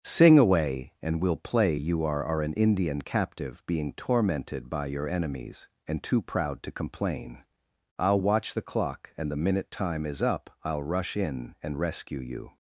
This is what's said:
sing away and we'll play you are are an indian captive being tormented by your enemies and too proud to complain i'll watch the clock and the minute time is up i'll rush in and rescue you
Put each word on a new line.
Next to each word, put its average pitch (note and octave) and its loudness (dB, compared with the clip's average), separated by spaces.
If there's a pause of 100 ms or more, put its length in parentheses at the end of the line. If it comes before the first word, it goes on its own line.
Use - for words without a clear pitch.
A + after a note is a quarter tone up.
sing D#3 10
away D#2 4
and E2 0
we'll F2 2
play G#2 2
you D#2+ 0
are D2 0
are D#2 -2
an D2+ -2
indian F#2 2
captive D2+ -4
being D#2 -2
tormented D#2 -2
by D2 -4
your C#2+ -4
enemies C#2 -6 (180)
and D#2+ -4
too A#2+ 0
proud D2+ -4
to D2+ -8
complain C#2 -6 (560)
i'll G2 2
watch G#2 0
the G#2+ -4
clock E2 -4
and D#2 -4
the D2 -4
minute F#2+ 0
time E2 -4
is D2 -6
up A#2 -2 (160)
i'll D2+ -2
rush F2+ -4
in C2+ -4
and D2 -6
rescue D#2+ -4
you A#1+ -10 (180)